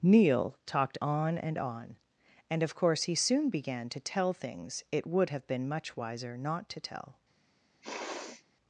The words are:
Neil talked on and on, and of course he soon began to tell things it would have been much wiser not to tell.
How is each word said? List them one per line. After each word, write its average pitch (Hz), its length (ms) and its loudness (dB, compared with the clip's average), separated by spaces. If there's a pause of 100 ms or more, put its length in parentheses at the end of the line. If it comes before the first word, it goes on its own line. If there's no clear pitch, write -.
Neil 165 600 6
talked 135 360 0
on 156 360 0
and 156 200 -4
on, 120 380 -6 (540)
and 160 140 0
of 151 100 -2
course 165 300 2
he 170 120 0
soon 277 340 2
began 127 400 -4
to 139 100 -8
tell 185 340 0
things - 580 -10
it 156 140 -2
would 175 240 2
have 139 160 -6
been 127 220 -2
much 156 280 -6
wiser 120 420 -8
not 151 320 -6
to 156 100 -10
tell. - 400 -12 (1500)